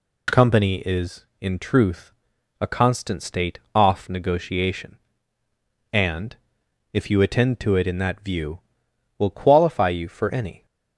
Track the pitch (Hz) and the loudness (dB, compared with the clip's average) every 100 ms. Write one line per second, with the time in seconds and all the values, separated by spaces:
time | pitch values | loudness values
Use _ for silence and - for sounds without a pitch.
0 | _ _ - - 123 110 101 92 92 92 | _ _ 0 4 4 4 2 -2 -4 -4
1 | 87 - _ _ 98 90 - 135 101 87 | -4 -10 _ _ -6 -6 0 2 2 -2
2 | - _ _ _ _ _ - - 123 120 | -16 _ _ _ _ _ -8 0 0 0
3 | - 87 - 92 87 - _ 107 98 95 | -8 -10 -8 -6 -6 -6 _ 4 4 2
4 | - 90 90 87 - 90 92 - - - | -6 -6 -4 -4 -4 -2 -2 -4 -14 -20
5 | _ _ _ _ _ _ _ _ _ 107 | _ _ _ _ _ _ _ _ _ -2
6 | 92 85 113 - _ _ _ _ _ 104 | 0 -4 -10 -14 _ _ _ _ _ -6
7 | - 104 196 - 127 120 110 95 92 90 | 0 2 2 2 0 0 0 0 0 -2
8 | 92 - 98 85 76 82 _ _ _ _ | -4 -6 -6 -6 -6 -10 _ _ _ _
9 | _ _ 101 - 139 147 165 - 92 90 | _ _ -4 2 4 6 4 0 0 0
10 | 85 - 104 131 98 - _ _ _ | -8 -6 -4 -4 -8 -12 _ _ _